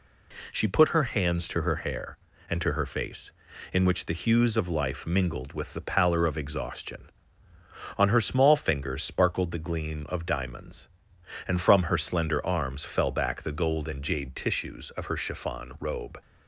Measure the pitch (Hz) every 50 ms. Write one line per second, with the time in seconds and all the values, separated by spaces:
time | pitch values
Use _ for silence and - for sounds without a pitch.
0 | _ _ _ _ _ _ - - - - - - - 101 - - 156 - - 160
1 | 139 117 - 107 90 87 85 85 82 - - 85 80 85 78 76 - 76 65 57
2 | 50 - - _ _ _ _ _ - - - 85 - 85 73 76 71 - - 71
3 | 58 50 - - - - _ _ _ - - - - - - 95 92 92 90 -
4 | - - 82 - - 113 113 117 120 120 107 113 90 90 82 76 71 67 69 -
5 | - 82 87 95 92 85 73 64 62 71 78 78 76 - - - - - - 98
6 | 90 90 85 82 85 80 71 78 71 71 73 73 62 57 - - - - - -
7 | - - _ _ _ _ _ _ - - - - - - - - - - - -
8 | 101 98 110 117 107 - - 131 135 143 151 143 - - 76 69 67 67 65 71
9 | - - - - 92 87 - - 90 85 87 80 80 87 85 82 78 80 78 76
10 | 76 - - 87 85 85 78 67 65 64 58 50 50 - - - - - - _
11 | _ _ - _ - - - - - - 95 87 - - 104 92 87 80 87 82
12 | - - - 85 82 80 78 - - 90 92 82 69 67 67 69 - - - -
13 | 76 69 65 - 67 62 62 - - - 76 80 85 82 80 80 73 80 71 71
14 | 69 - 85 73 69 65 65 - - - - - - - - 57 - - - -
15 | - - 80 76 - - 73 - - 73 60 58 60 64 64 - 73 76 71 60
16 | 60 60 - - _ _ _ _ _